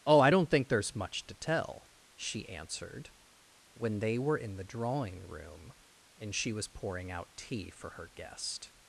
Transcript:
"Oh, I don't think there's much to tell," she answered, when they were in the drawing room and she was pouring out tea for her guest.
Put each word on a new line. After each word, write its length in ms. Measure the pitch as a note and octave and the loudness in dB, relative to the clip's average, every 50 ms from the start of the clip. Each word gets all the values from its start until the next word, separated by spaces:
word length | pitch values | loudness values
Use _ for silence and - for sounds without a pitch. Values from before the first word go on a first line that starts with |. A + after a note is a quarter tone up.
| _ | _
"Oh, 140 | D#3 D3+ D3 | 10 10 10
I 120 | C3 C#3 | 10 10
don't 200 | F3 F#3+ E3 - | 8 8 6 6
think 180 | - C#3+ C3 | 4 4 4
there's 280 | - B2+ G#2+ G2+ - - | 4 2 2 2 0 -4
much 300 | G#2+ F#2 - - - - | -4 -6 -4 -6 -8 -10
to 80 | - - | -10 -14
tell," 560 | - - - D#3+ D3+ - - - - - - - - - - - | -8 -2 0 0 0 0 -4 -10 -14 -16 -20 -20 -20 -20 -20 -16
she 320 | - - - - A2 G#2 | -10 -10 -6 -6 -6 -8
answered, 640 | - G2 D#2 D#2+ - - - F2 F2 - B2 D3+ - - - - - - - - - - - - - - | -8 -10 -12 -10 -10 -10 -10 -10 -10 -12 -12 -14 -14 -20 -20 -20 -20 -20 -20 -20 -20 -20 -20 -20 -20 -8
when 260 | - A#2 A2+ G#2+ G#2 | -2 -2 0 0 2
they 180 | A2 A2 A2+ | 0 0 0
were 200 | A#2+ C3 D3 D3+ | 2 2 0 0
in 180 | - - A2 F#2+ | 0 -2 -6 -8
the 80 | F#2+ F#2+ | -8 -10
drawing 640 | - - A#2 A#2 A#2+ C3+ D3 C3 - F#2 F2+ F#2 | -8 -6 -4 -2 0 0 -2 -2 -4 -6 -10 -12
room 480 | F2+ - D#2 D#2 D#2+ D2+ E2 E2 - - - - - - - - - - | -12 -12 -12 -12 -14 -16 -18 -18 -20 -20 -20 -20 -20 -20 -20 -20 -20 -16
and 180 | - A#2 G#2 G2 | -12 -10 -6 -4
she 160 | - - B2 | -2 -2 -2
was 160 | G#2+ G#2+ G2 | -2 -4 -6
pouring 420 | - - - - G2+ F#2 F2+ F2+ F2+ | -8 -8 -8 -6 -4 -4 -4 -6 -6
out 260 | F2+ F2 - - - | -8 -8 -8 -10 -14
tea 320 | - - - C3+ G#2+ E2+ E2+ | -16 -10 -8 -6 -6 -6 -10
for 220 | - - - E2+ | -12 -14 -14 -14
her 200 | - - E2 - - | -12 -12 -14 -14 -12
guest. 560 | - E2+ - - - - - - - - - - - - | -14 -14 -12 -10 -10 -8 -8 -8 -10 -12 -16 -20 -20 -20